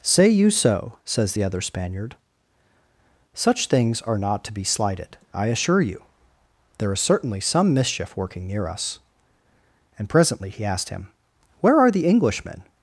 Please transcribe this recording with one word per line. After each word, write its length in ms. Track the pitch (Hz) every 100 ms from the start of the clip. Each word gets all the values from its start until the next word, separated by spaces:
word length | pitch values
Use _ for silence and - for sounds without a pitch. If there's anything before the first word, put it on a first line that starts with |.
"Say 280 | - - 196
you 200 | 208 208
so?" 480 | - 117 101 - -
says 280 | - - 104
the 120 | 107
other 180 | 98 92
Spaniard; 540 | - 95 90 92 113 - _ _ _ _ _ _ _ _ _ _ _
"such 340 | - 226 240 -
things 340 | 131 117 117
are 140 | - 107
not 260 | 101 104
to 80 | -
be 100 | 104
slighted, 540 | 95 - 104 92 - - _
I 140 | 95 107
assure 340 | 117 - 190
you; 220 | 123 85 _ _ _ _ _ _ _ -
there 160 | 104
is 80 | 98
certainly 400 | - 196 127 98
some 320 | - 165 196
mischief 420 | 135 123 - -
working 320 | - 95 92 92
near 200 | 104 85
us;" 320 | 82 - - _ _ _ _ _ _ _ _ _ -
and 100 | 104
presently 420 | 156 165 - 98
he 140 | -
asked 260 | 104 92 -
him, 200 | 95 95 _ _ _ _ _
"Where 200 | 202 302
are 120 | 254
the 160 | 196 160
Englishmen?" 560 | 226 127 - - 85 - _